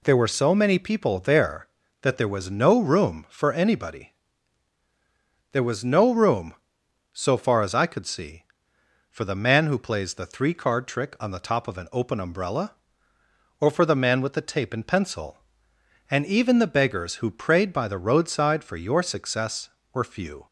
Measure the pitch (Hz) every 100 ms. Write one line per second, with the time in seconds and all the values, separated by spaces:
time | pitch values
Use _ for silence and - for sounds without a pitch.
0 | - 127 113 - 139 202 208 180 - 214
1 | 127 92 113 151 82 76 - _ _ _
2 | 139 - 107 98 92 101 139 240 175 175
3 | 147 80 - - 147 156 202 214 90 135
4 | - _ _ _ _ _ _ _ _ _
5 | _ _ _ _ _ 139 120 104 123 151
6 | 240 226 208 107 82 - _ _ _ _
7 | _ - - 123 - 117 98 117 165 -
8 | - - 76 82 _ _ _ _ _ _
9 | _ - 98 98 120 139 156 131 - 107
10 | 92 - 90 - 147 175 127 120 127 -
11 | - - 107 90 - 117 - 92 87 123
12 | 123 117 90 87 90 120 202 _ _ _
13 | _ _ _ _ _ _ 147 143 165 143
14 | 127 127 135 - - 156 117 113 - 185
15 | 196 - 76 - _ _ _ _ _ _
16 | _ 139 151 208 247 240 214 139 139 98
17 | 85 - 113 - - 165 208 156 113 95
18 | 95 147 165 - 147 156 - 82 90 156
19 | 175 101 - 110 110 - - _ _ 127
20 | 117 - 82 71 -